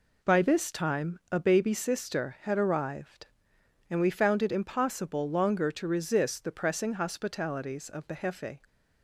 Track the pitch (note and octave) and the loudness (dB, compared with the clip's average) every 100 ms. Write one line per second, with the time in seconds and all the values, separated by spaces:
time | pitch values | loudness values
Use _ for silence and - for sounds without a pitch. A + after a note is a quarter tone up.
0 | _ _ - F3+ F#3 D#4+ - - D#3+ C#3+ | _ _ 4 6 6 2 0 -4 -2 -2
1 | D#3+ F3 _ F3+ F3+ F#3 G#3 G#3+ - B3 | -4 -6 _ 2 6 6 4 -2 -2 -2
2 | - D3 B2+ - - G3+ G3+ D#3 C#3 C#3+ | -2 -4 -4 -8 -4 0 2 0 -2 -8
3 | D3 _ - _ _ _ _ _ _ E3+ | -12 _ -20 _ _ _ _ _ _ 2
4 | F3+ - G#3 G#3 G#3+ F#3+ G3 B3+ B3+ - | 2 4 2 4 0 0 -2 -2 -2 -2
5 | E3+ D3 D3 E3+ F#3+ G3+ D3+ - F3+ E3+ | -4 -2 0 2 2 2 -2 -2 -2 -2
6 | E3 A3+ B2+ - E3 - E3 - A3 G3 | 2 2 2 -2 -8 -2 -2 -2 -4 -2
7 | F3 - G#3 - D#3+ C#3 C#3 C#3 - D#3 | -4 -4 -6 -4 -4 -4 -6 -8 -10 -12
8 | - E3 F#3 F#3 B2 C#3 _ _ _ _ | -10 -6 -6 -4 -10 -12 _ _ _ _